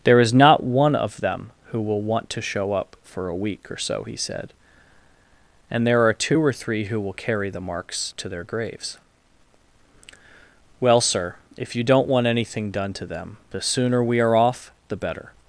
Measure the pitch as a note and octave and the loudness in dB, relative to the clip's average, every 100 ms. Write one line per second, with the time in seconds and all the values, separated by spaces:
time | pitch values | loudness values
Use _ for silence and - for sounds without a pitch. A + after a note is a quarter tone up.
0 | - B2 A2+ B2+ C#3+ D#3 C3 B2+ D3 B2 | 6 6 6 8 8 6 2 2 2 2
1 | G#2+ - G2 F2+ G#2 _ - A#2 G#2+ G#2 | -2 -2 -4 -4 -12 _ -8 -6 -2 -2
2 | G#2+ A2+ - - - G#2 G2 G2 - - | -2 -4 -4 -10 -6 -4 -2 -2 -4 -14
3 | - - F#2 F2 G#2 F#2+ - - - G#1 | -14 -8 -6 -4 -6 -6 -12 -10 -6 -6
4 | A1 - - G1+ - _ _ _ _ _ | -6 -10 -8 -8 -12 _ _ _ _ _
5 | _ _ _ _ _ _ _ B2 A#2 A#2+ | _ _ _ _ _ _ _ 0 2 4
6 | A2+ G#2+ - D#3 D3+ A#2+ - G#2+ G2 A2 | 4 2 0 2 2 -2 -4 -4 -4 -4
7 | G2 - - G#2+ G2 F2+ F#2 F2 - - | -6 -6 -4 -2 -4 -6 -8 -8 -8 -10
8 | - - F#2+ F2+ - A2+ A2 - - - | -10 -10 -10 -10 -8 -8 -8 -10 -14 -14
9 | _ _ _ _ _ _ _ _ _ _ | _ _ _ _ _ _ _ _ _ _
10 | - - _ - - _ _ _ B2 A#2+ | -20 -20 _ -20 -20 _ _ _ 4 4
11 | - G2+ F2 - _ - A#2+ A#2+ A#2+ C3+ | 4 -2 -4 -12 _ -14 -8 -4 4 4
12 | C3 C3 A#2+ A#2 A2+ A2+ G#2+ G2 G2 F#2+ | 4 2 2 0 -4 -6 -6 -6 -6 -8
13 | F2+ E2+ E2+ A2 _ F#2+ - - B2 B2 | -10 -10 -12 -18 _ -8 -4 0 2 2
14 | A#2+ A#2+ A#2 A2+ A#2+ A#2+ - _ _ G#2 | 2 2 4 6 4 0 -14 _ _ -6
15 | F2+ D2+ - - | -6 -8 -14 -20